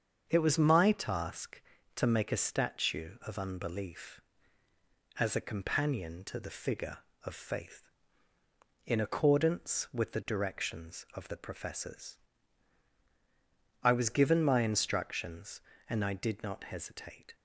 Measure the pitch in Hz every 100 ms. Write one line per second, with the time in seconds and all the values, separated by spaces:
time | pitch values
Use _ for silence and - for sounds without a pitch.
0 | _ _ _ 170 156 151 151 160 196 208
1 | - 90 85 - - - _ _ _ -
2 | 120 113 104 107 - - 123 - - 80
3 | 80 98 - 101 95 92 90 90 95 82
4 | - - _ _ _ _ _ _ _ _
5 | _ - 113 117 - 104 - - 147 123
6 | 85 85 95 123 120 - - 113 80 78
7 | _ _ - - - 104 87 - _ _
8 | _ _ _ _ _ _ _ _ - 113
9 | 107 - 147 143 160 175 - - - 120
10 | 113 113 - 104 98 - - 87 82 -
11 | - - - 87 - 87 87 - - -
12 | - - _ _ _ _ _ _ _ _
13 | _ _ _ _ _ _ _ _ 123 123
14 | 117 - 139 165 151 127 113 107 - 95
15 | - - 90 82 95 - - - - 113
16 | 101 98 113 101 104 98 - 90 - -
17 | - - - -